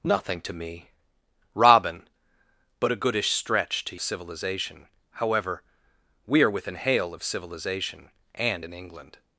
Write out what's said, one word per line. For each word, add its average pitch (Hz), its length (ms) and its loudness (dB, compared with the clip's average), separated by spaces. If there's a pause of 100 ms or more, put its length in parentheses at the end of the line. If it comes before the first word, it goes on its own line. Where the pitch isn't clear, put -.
Nothing 95 380 -2
to - 120 -8
me 82 360 -10 (640)
Robin, 101 540 6 (720)
but 117 120 2
a 120 40 2
goodish 107 360 0
stretch - 540 -2
to - 140 -10
civilization. 87 880 -6 (240)
However 110 500 -2 (640)
we 147 160 4
are 113 80 6
within 98 240 -4
hail 92 400 0
of 87 80 -14
civilization, 85 880 -6 (240)
and 95 320 -4
in 87 100 -12
England. 87 460 -16 (200)